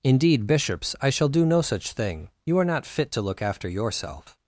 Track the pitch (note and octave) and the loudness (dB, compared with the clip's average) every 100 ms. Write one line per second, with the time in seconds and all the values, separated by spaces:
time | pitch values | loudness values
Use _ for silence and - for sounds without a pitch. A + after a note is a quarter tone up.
0 | C3+ C3 E3 C#3 G#2 D3+ - F2 - - | 4 4 6 4 2 0 0 -4 -6 -2
1 | C3+ - D3 D#3 E3 E3+ D#3 G#2 - - | -2 2 2 4 4 2 2 -4 -6 -4
2 | G#2 D#2+ E2+ _ - F3+ F3 D#3 - - | -4 -6 -12 _ -2 0 2 -2 -4 -4
3 | C#3+ - G2 F#2 G#2 G2 F#2 F2+ A2 - | -2 -2 -4 -2 -4 -4 -6 -4 -4 -4
4 | D2+ E2 - _ | -10 -12 -18 _